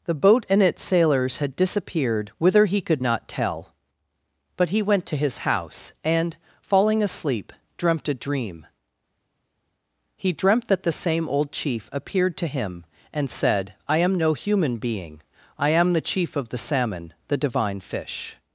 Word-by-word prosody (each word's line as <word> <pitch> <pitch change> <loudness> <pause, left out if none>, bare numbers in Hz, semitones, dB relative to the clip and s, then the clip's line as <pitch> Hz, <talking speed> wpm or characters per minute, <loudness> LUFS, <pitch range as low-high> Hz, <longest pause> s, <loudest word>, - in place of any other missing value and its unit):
The 170 - 0
boat 210 - +5
and 195 +1 +6
its 185 - +2
sailors 145 -8 +3
had 140 -3 -3
disappeared 150 - -1
whither 200 +5 +6
he 205 0 0
could 160 -7 0
not 115 -2 0
tell. - - -4 0.8
But 180 -2 +2
he 215 +5 +1
went 200 -3 +2
to 150 - -2
his 140 -3 -1
house, - - -3
and, 165 0 +1 0.2
falling 215 +2 +3
asleep, 140 - -3 0.3
dreamt 165 -3 0
a 145 - 0
dream. 120 - -5 1.5
He 185 - 0
dreamt 205 +7 +2
that 190 -2 +2
the 170 - +1
same 165 0 -1
old 145 0 0
chief 120 -8 -4
appeared 180 +5 -1
to 170 - -1
him 100 - -5 0.3
and 145 -3 -2
said: 100 -3 0
"I 155 - +4
am 180 +3 +3
no 160 -3 +3
human 160 - 0
being. 95 -10 -6 0.4
I 145 +1 +3
am 170 +2 +4
the 165 -2 +2
chief 175 -3 -2
of 130 -5 -3
the 125 - -5
salmon, 110 - -2
the 145 - 0
divine 110 -8 -1
fish. - - -7
155 Hz, 165 wpm, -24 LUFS, 125-180 Hz, 1.5 s, and